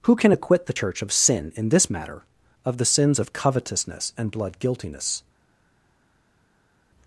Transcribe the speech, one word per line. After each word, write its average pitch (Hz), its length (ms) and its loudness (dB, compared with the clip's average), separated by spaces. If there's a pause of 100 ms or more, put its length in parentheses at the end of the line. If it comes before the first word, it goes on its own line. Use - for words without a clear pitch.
"Who 233 120 6
can 208 160 4
acquit 180 360 2
the - 80 -6
church - 300 -6
of 101 100 -8
sin 82 440 0
in 110 140 -4
this 185 200 4
matter? 80 380 -8 (380)
of 123 120 -2
the 123 80 0
sins 143 320 2
of - 160 -4
covetousness - 800 -4
and 113 160 -4
blood 101 280 -8
guiltiness 95 640 -6 (1800)